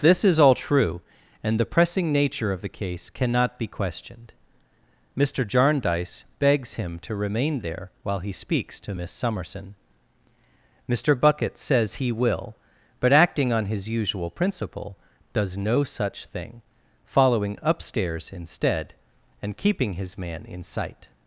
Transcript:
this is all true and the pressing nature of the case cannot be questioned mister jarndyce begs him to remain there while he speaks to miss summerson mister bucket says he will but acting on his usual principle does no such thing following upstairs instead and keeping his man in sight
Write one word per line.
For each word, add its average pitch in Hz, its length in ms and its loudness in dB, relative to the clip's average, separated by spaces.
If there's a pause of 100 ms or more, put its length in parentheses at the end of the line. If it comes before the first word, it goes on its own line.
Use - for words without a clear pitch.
this 170 240 6
is 170 140 6
all 135 160 8
true 92 460 0 (420)
and 110 160 0
the 113 60 4
pressing 170 460 2
nature 139 400 0
of 92 120 -4
the 101 80 -6
case 90 400 -6
cannot 123 480 0
be 110 100 -4
questioned - 640 -8 (840)
mister 135 300 0
jarndyce 113 800 2 (160)
begs 139 360 2
him 85 240 -4
to - 140 -8
remain 110 460 -2
there 90 300 -6 (120)
while 101 180 -4
he 98 120 -6
speaks - 480 -4
to 101 140 -8
miss 87 180 -6
summerson 95 640 -6 (1120)
mister 127 300 2
bucket 135 420 2
says 117 380 0
he 123 160 -2
will 107 440 -2 (440)
but 127 120 4
acting 143 400 4
on 110 140 0
his 98 220 -4
usual 104 420 -2
principle 101 680 -6 (360)
does 98 240 -2
no 110 240 2
such - 440 -4
thing 117 360 -10 (420)
following 117 560 2
upstairs 92 720 -2
instead 87 600 -4 (480)
and 104 160 -6
keeping 139 360 0
his 92 220 -8
man 85 300 -8
in 92 160 -10
sight - 460 -8 (180)